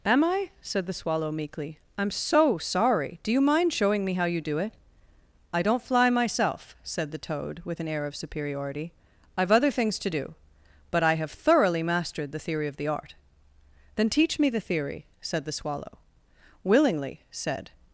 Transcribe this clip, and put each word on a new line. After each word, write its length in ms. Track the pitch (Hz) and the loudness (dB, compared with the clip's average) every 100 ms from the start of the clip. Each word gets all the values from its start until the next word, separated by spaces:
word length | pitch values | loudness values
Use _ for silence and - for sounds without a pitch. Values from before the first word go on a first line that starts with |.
"Am 200 | 196 254 | 2 2
I?" 260 | 330 381 381 - | 2 0 -4 -10
said 240 | - 202 175 | -6 -4 -4
the 60 | |
Swallow 380 | 185 170 160 156 | -6 -2 -2 -2
meekly. 460 | 156 151 - 147 156 _ | -4 -6 -8 -10 -12 _
"I'm 140 | - 202 | -4 -4
so 480 | - - 311 311 170 | -4 2 4 4 2
sorry! 640 | - 185 240 196 139 170 | -2 0 2 2 0 -6
Do 100 | - | -2
you 80 | 254 | 2
mind 320 | 277 311 349 | 4 4 2
showing 320 | - 202 208 | 2 2 2
me 120 | 190 | 0
how 100 | 180 | 0
you 160 | 175 170 | 0 -2
do 160 | 151 151 | -2 -2
it?" 160 | 214 - _ _ - _ _ _ _ | -4 -8 _ _ -20 _ _ _ _
"I 80 | 170 | -2
don't 220 | 185 240 | 0 0
fly 260 | - 247 247 | 2 2 4
myself," 680 | 240 240 - 185 - - - | 2 0 0 0 -2 -12 -18
said 280 | - - 151 | -8 -6 -6
the 80 | 156 | -6
Toad, 420 | - 143 147 156 | -6 -6 -6 -8
with 140 | 175 165 | -8 -6
an 80 | 160 | -4
air 200 | 156 147 | -4 -6
of 80 | |
superiority. 760 | - 160 156 147 139 139 143 165 _ _ _ _ - | -8 -10 -6 -6 -6 -6 -8 -10 _ _ _ _ -4
"I've 140 | 185 | 4
other 180 | 220 285 | 4 4
things 300 | 247 220 - | 0 -2 -2
to 100 | 196 | -4
do 240 | 160 - - - _ _ - - | -6 -6 -14 -20 _ _ -20 -4
but 140 | 170 | 2
I 100 | 160 | 2
have 180 | 160 156 | 2 -4
thoroughly 520 | - - 330 196 165 | -2 4 6 6 2
mastered 480 | 165 175 160 - 143 | 0 -2 -2 -8 -8
the 80 | 151 | -6
theory 280 | - 156 147 | -4 -4 -4
of 100 | 139 | -4
the 100 | 147 | -4
Art." 260 | 151 - - _ _ _ _ _ - - | -4 -8 -20 _ _ _ _ _ -20 -10
"Then 160 | - 220 | -2 0
teach 320 | - 320 - | 2 2 2
me 80 | 285 | 2
the 140 | 226 | 0
theory!" 440 | - 165 143 147 - _ | -2 -4 -4 -8 -14 _
said 240 | - 165 | -6 -4
the 80 | 147 | -4
Swallow. 460 | - 151 143 - - _ _ _ _ - _ | -8 -6 -6 -10 -16 _ _ _ _ -20 _
"Willingly," 640 | 190 233 302 156 135 - _ | 4 6 6 2 -4 -10 _
said 420 | - - 135 - - - | -8 -6 -6 -8 -20 -20